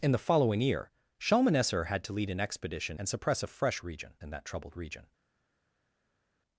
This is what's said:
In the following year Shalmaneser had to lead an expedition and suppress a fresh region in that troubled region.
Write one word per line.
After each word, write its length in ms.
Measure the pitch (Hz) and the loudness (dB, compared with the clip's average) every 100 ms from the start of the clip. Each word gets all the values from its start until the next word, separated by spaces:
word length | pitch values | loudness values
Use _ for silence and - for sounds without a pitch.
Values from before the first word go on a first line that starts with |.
In 80 | 143 | 4
the 60 | 123 | 2
following 440 | - 165 120 104 | 4 4 4 4
year 280 | 131 78 - _ _ _ | 2 0 -4 _ _ _
Shalmaneser 640 | - 226 262 143 - 90 | 2 4 6 4 2 0
had 200 | 87 98 | 0 -4
to 80 | - | -2
lead 180 | 101 101 | -4 -2
an 80 | 92 | -2
expedition 600 | 101 - 90 85 - 82 | -4 -4 -6 -6 -6 -6
and 100 | 98 | -6
suppress 360 | 117 - 143 | -4 -2 -2
a 40 | - | -4
fresh 360 | - 135 - | -2 -2 -2
region 300 | 92 76 - _ | -8 -10 -14 _
in 60 | 76 | -10
that 140 | 76 | -10
troubled 320 | - 85 - - | -8 -10 -10 -10
region. 300 | 80 - - _ _ _ _ _ _ _ _ _ _ _ _ _ _ | -10 -12 -18 _ _ _ _ _ _ _ _ _ _ _ _ _ _